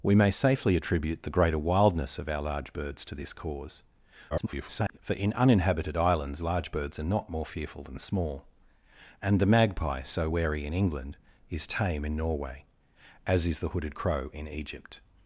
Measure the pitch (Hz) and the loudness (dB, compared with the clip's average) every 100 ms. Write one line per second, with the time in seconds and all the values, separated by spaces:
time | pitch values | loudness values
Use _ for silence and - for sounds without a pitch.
0 | 98 104 101 - 135 135 117 87 - 87 | 6 6 6 6 4 4 4 2 2 0
1 | 78 80 - 87 82 78 76 92 104 82 | 0 -4 0 4 4 4 2 6 6 4
2 | 69 - 78 76 73 73 69 78 71 - | -2 -4 -4 -4 -2 -4 -6 -8 -6 -6
3 | - 71 69 - 82 71 76 - _ _ | -6 -6 -8 -6 -6 -6 -8 -12 _ _
4 | _ - - 82 - 69 - - 104 - | _ -20 -6 -4 -4 -6 -6 -2 -2 -4
5 | - 101 101 110 131 107 87 82 80 80 | -6 0 0 4 6 6 4 0 -2 0
6 | 87 82 71 71 82 87 78 80 71 - | 2 2 -2 -6 -2 -2 -2 -6 -4 -4
7 | 78 104 - 82 76 - 73 - 69 67 | -2 -2 -2 -8 -6 -8 -8 -10 -12 -8
8 | - 98 82 69 - _ _ _ _ - | -4 -2 -2 -6 -14 _ _ _ _ -20
9 | - _ 98 101 98 113 113 90 76 67 | -20 _ 0 4 6 6 4 2 -4 -4
10 | - - 80 85 80 76 73 87 95 73 | -4 -2 0 0 0 -2 -2 0 0 0
11 | 67 - _ _ _ 82 - - 98 78 | -8 -14 _ _ _ -6 -4 -2 -2 -2
12 | 76 78 80 76 69 65 _ _ _ _ | -4 -2 -2 -2 -6 -12 _ _ _ _
13 | - - - 92 85 78 87 90 76 - | -20 -10 0 2 2 -2 -2 -4 -6 -4
14 | 95 73 65 73 76 76 73 65 - - | -2 -2 -4 -10 -10 -8 -10 -12 -16 -20
15 | _ _ | _ _